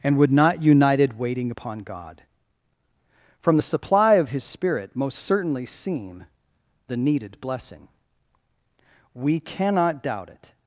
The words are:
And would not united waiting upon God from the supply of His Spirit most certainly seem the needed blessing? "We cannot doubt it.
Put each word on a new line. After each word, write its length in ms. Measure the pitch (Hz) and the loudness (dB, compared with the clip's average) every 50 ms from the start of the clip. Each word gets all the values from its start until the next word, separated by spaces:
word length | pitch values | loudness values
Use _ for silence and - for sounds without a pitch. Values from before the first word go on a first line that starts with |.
| - | 0
And 140 | 143 143 | 0 4
would 140 | 139 147 135 | 4 4 4
not 320 | 135 143 151 165 180 165 156 | 4 4 4 2 0 2 4
united 540 | 151 147 139 143 139 139 139 143 127 110 | 6 6 8 6 6 6 4 2 0 0
waiting 340 | 110 123 120 123 127 123 120 | -6 -6 -4 -4 -4 -6 -6
upon 300 | 117 - - 120 107 107 | -8 -8 -10 -10 -10 -10
God 420 | 101 - 98 87 85 80 82 _ _ _ _ _ _ _ _ _ _ _ _ _ _ _ _ _ _ _ _ _ _ _ _ _ | -12 -12 -12 -12 -14 -16 -18 _ _ _ _ _ _ _ _ _ _ _ _ _ _ _ _ _ _ _ _ _ _ _ _ _
from 180 | _ 170 160 | _ 2 2
the 60 | 151 | 2
supply 540 | 143 - - 147 - - 196 196 214 220 214 | 2 0 -4 -6 0 2 2 4 6 6 4
of 140 | 185 156 110 | 4 4 0
His 140 | 127 135 - | -6 -8 -8
Spirit 520 | - - - - 185 156 110 98 98 _ | -10 -10 -6 -4 -2 -2 -4 -6 -8 _
most 220 | 123 139 139 - | -6 -6 -4 -6
certainly 480 | - - - 190 202 180 165 143 127 123 | -10 -2 -2 -2 -2 0 -4 -6 -6 -8
seem 600 | 117 - - - 196 175 131 104 92 90 90 - _ _ _ _ _ _ _ _ _ _ _ _ | -12 -14 -10 -8 -8 -8 -8 -8 -12 -16 -18 -20 _ _ _ _ _ _ _ _ _ _ _ _
the 80 | - 127 | -8 -4
needed 440 | 120 127 147 147 139 110 98 101 _ | -2 0 0 0 0 -4 -8 -16 _
blessing? 480 | - 131 131 120 - - 90 76 73 _ _ _ _ _ _ _ _ _ _ _ _ _ _ _ _ _ _ _ _ _ _ _ _ _ _ | -10 -8 -8 -8 -10 -16 -18 -20 -20 _ _ _ _ _ _ _ _ _ _ _ _ _ _ _ _ _ _ _ _ _ _ _ _ _ _
"We 260 | 123 127 147 160 160 | -4 -2 0 0 -2
cannot 640 | _ - - - 190 202 202 185 170 170 156 139 - | _ -10 -4 -2 -2 0 2 2 2 0 -2 -4 -6
doubt 260 | 139 113 101 90 - | -6 -6 -6 -10 -14
it. 220 | - _ - - _ _ _ | -20 _ -20 -20 _ _ _